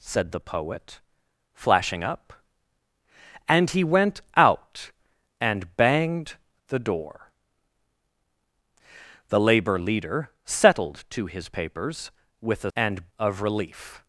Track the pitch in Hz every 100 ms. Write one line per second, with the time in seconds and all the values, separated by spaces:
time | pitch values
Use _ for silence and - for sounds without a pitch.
0 | - 110 85 85 - 87 78 110 - -
1 | _ _ _ _ _ _ 123 92 - 90
2 | 87 165 _ - _ _ _ _ _ _
3 | _ _ - - - 165 175 185 170 185
4 | 202 196 _ - 139 82 _ - - _
5 | _ _ _ _ 113 104 87 - 120 147
6 | 160 170 151 - _ _ _ 131 113 85
7 | 76 - - _ _ _ _ _ _ _
8 | _ _ _ _ _ _ _ _ _ -
9 | - - _ 104 110 113 90 95 90 107
10 | 78 127 147 _ - - 208 170 80 73
11 | - - 95 95 - - 82 - 120 165
12 | - _ _ _ 113 107 101 120 110 92
13 | 87 - 107 95 104 107 85 - - -